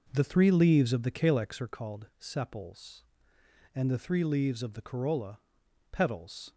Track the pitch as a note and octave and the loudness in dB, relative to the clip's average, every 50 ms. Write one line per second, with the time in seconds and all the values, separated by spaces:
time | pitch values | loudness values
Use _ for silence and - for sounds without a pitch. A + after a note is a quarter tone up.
0 | _ _ - C#3+ C#3 - - F3+ F#3+ G3 F#3 E3+ E3+ E3+ D#3+ D3 C3 A#2 B2+ B2 | _ _ -2 -2 -2 2 4 4 6 6 6 6 6 6 6 6 6 4 0 0
1 | A#2 B2+ - - - E3 D3+ A#2+ G#2+ - - - B2+ A2+ - - A#2+ G#2+ G#2 G#2+ | -2 -4 -4 0 2 2 2 2 -2 -6 -8 -10 -10 -10 -8 -10 -10 -10 -10 -12
2 | G#2+ _ _ _ - - - D3 B2 - - G#2+ F#2+ F2 F#2+ - - - - - | -14 _ _ _ -18 -10 -8 -8 -8 -8 -10 -12 -12 -14 -16 -18 -20 -20 -20 -20
3 | _ _ _ _ _ _ _ _ _ _ _ _ _ _ _ C3+ C3 C3 C3 A#2 | _ _ _ _ _ _ _ _ _ _ _ _ _ _ _ -2 -2 0 -2 -2
4 | - - F3+ F3 E3+ D#3 D3 C#3+ C#3 C3+ B2 A2+ B2 A2+ G2+ A#2+ - - - B2 | -2 -2 -2 0 0 0 0 0 0 -2 -2 -4 -8 -10 -10 -12 -12 -10 -8 -4
5 | B2+ D3 D#3+ C3+ G#2 F#2+ G#2+ _ _ _ _ _ _ _ _ _ _ _ - - | -2 -2 -2 -4 -4 -8 -14 _ _ _ _ _ _ _ _ _ _ _ -2 0
6 | F#3 C#3 A2+ E2+ E2+ G2+ - - - - _ | 0 0 0 -8 -12 -16 -16 -16 -16 -16 _